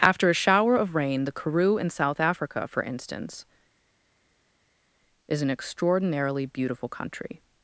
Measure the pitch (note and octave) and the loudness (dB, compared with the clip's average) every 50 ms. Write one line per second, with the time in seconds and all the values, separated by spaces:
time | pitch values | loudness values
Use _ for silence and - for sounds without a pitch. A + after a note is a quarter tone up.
0 | - F#3 F#3 - - F3 E3+ - - G3 F#3+ G3+ G#3+ A#3 B3 A#3+ G#3+ F#3 D#3+ D#3 | 6 4 4 6 4 4 4 4 4 4 6 6 6 4 4 2 2 0 0 0
1 | C#3+ C#3 C3+ C3+ C3+ C#3 - - - D#3 D3+ E3+ F3+ G3 G#3+ G#3 F#3 E3+ - - | 0 0 0 0 -2 -2 -4 -4 -4 0 2 2 4 4 2 2 0 -4 -2 0
2 | D3+ C#3 D3 - D#3 E3 F3+ - D3+ - - A2 - - - - - - B2+ B2 | -2 0 0 2 2 0 2 0 -6 -6 -4 -6 -6 -4 -4 -4 -4 -4 -8 -8
3 | - - - - - - - - - _ _ _ _ _ _ _ _ _ _ _ | -8 -10 -10 -8 -8 -10 -12 -16 -20 _ _ _ _ _ _ _ _ _ _ _
4 | _ _ _ _ _ _ _ _ _ _ _ _ _ _ _ _ _ _ _ _ | _ _ _ _ _ _ _ _ _ _ _ _ _ _ _ _ _ _ _ _
5 | _ _ _ _ _ - D3+ D3 D3 C3+ C3 - - - - - F3 F3 F3+ F#3+ | _ _ _ _ _ -6 -4 -2 -2 -2 -2 -4 -8 -14 -6 -2 0 0 2 2
6 | F#3+ F3+ D#3 C#3+ C#3 C#3 C#3 C#3 C3+ C3+ - C3 B2+ B2+ B2 - - A#2+ - - | 0 0 0 0 -2 -2 -2 -4 -4 -6 -4 -4 -2 -2 -2 -4 -6 -10 -8 -10
7 | - - - - - - - - _ _ _ _ | -10 -10 -10 -10 -12 -12 -12 -16 _ _ _ _